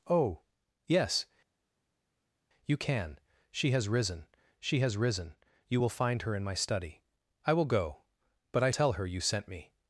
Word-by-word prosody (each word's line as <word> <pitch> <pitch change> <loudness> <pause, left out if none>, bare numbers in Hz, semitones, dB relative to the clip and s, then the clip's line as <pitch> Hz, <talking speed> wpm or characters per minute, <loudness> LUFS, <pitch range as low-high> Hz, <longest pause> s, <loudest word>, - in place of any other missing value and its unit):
"Oh, 140 - +3 0.5
yes, - - +3 1.4
you 145 - +2
can; 100 - -2 0.3
she 145 - +1
has 125 -6 +2
risen 95 -9 0 0.3
she 150 - +1
has 125 -6 +1
risen. 95 -9 -1 0.3
You 125 0 +2
will 120 - +3
find 120 +1 0
her 110 - -3
in 100 0 -3
my 95 - -4
study." 90 -4 -2 0.4
"I 150 - +5
will 165 0 +4
go, 130 - 0 0.5
but 125 - +4
I 130 - +5
tell 140 +1 +3
her 100 -3 -4
you 90 +1 -5
sent 105 +2 0
me!" 90 -2 -14
115 Hz, 165 wpm, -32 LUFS, 95-130 Hz, 1.4 s, I